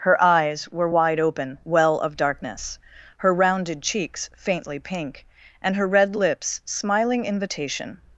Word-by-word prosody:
Her 185 - +5
eyes 160 -4 +4
were 170 0 -1
wide 165 -1 +3
open 150 -4 -2
well 160 -2 +4
of 155 -1 -3
darkness, 140 - -4 0.4
her 190 -1 +3
rounded 185 -4 +1
cheeks 190 -4 -3
faintly 160 -7 -4
pink, 150 -3 -9 0.3
and 190 +1 0
her 200 0 +1
red 200 +1 +4
lips 200 -3 -1
smiling 225 +3 0
invitation. 200 -9 -5
170 Hz, 140 wpm, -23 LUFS, 150-195 Hz, 0.4 s, Her